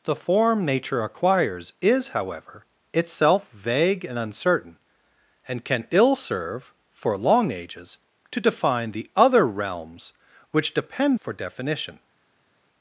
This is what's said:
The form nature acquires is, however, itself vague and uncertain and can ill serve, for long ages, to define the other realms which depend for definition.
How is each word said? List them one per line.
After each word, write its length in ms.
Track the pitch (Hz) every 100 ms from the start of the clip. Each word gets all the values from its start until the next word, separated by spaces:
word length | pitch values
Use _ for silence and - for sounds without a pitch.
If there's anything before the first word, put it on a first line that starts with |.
The 120 | -
form 500 | 143 - 196 226 220
nature 380 | 165 135 - 131
acquires 680 | 107 - 180 190 123 90 87 _
is, 300 | 190 262 247
however, 560 | 110 95 82 - - _ _ _
itself 600 | 160 170 - 151 196 -
vague 520 | 104 107 127 175 196
and 140 | 147 120
uncertain 640 | 110 - 180 170 87 82 _ _ _ _ _ _ -
and 160 | 123
can 240 | - 123 113
ill 240 | 170 254
serve, 580 | 277 - 98 85 120 - _ _
for 280 | _ 123 98
long 340 | 123 233 196
ages, 480 | 92 82 90 90 - _ _ _
to 80 | 240
define 520 | 208 - 160 123 113
the 180 | 104 -
other 300 | - 247 247
realms 680 | 139 98 101 87 82 85 - _ _ _ _
which 240 | 156 147
depend 460 | - 135 - 285 247
for 140 | -
definition. 680 | 101 92 - 131 156 - - _ _ _ _ _ _ _ _